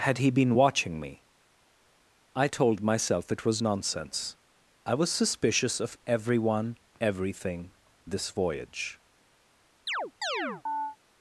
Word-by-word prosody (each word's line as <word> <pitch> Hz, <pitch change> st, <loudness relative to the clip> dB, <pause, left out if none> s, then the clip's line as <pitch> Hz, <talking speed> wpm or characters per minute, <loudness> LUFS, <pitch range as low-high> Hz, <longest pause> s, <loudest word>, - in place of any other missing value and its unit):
Had 135 Hz, -2 st, +3 dB
he 135 Hz, +1 st, +5 dB
been 125 Hz, -2 st, +5 dB
watching 115 Hz, -, +4 dB
me? 70 Hz, -2 st, -13 dB, 1.1 s
I 135 Hz, +2 st, +3 dB
told 115 Hz, -7 st, +3 dB
myself 110 Hz, -4 st, +1 dB
it -, -, -4 dB
was 115 Hz, 0 st, +2 dB
nonsense. 105 Hz, -3 st, -1 dB, 0.5 s
I -, -, 0 dB
was 170 Hz, +1 st, +3 dB
suspicious 130 Hz, -, +3 dB
of 120 Hz, -, -5 dB
everyone, 115 Hz, -1 st, +1 dB, 0.2 s
everything, 95 Hz, -4 st, -3 dB, 0.3 s
this -, -, -3 dB
voyage. -, -, -4 dB
115 Hz, 100 wpm, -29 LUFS, 100-125 Hz, 1.1 s, he